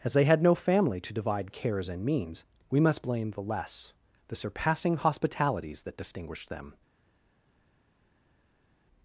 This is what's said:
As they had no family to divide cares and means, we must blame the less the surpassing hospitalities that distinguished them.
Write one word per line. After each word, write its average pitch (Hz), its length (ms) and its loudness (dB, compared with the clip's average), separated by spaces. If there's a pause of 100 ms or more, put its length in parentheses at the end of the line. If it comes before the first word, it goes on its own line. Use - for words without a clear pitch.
As - 100 -2
they 143 120 6
had 156 160 6
no 175 140 8
family 180 440 2
to - 140 -10
divide 104 380 -2
cares 98 360 -2
and 90 160 -6
means, 107 420 -2 (240)
we 135 100 4
must 156 240 4
blame 113 300 -2
the 101 100 -10
less 101 520 -6 (340)
the 110 80 -8
surpassing 160 600 0
hospitalities 135 880 -2
that - 160 -12
distinguished - 520 -10
them. 71 260 -12 (2250)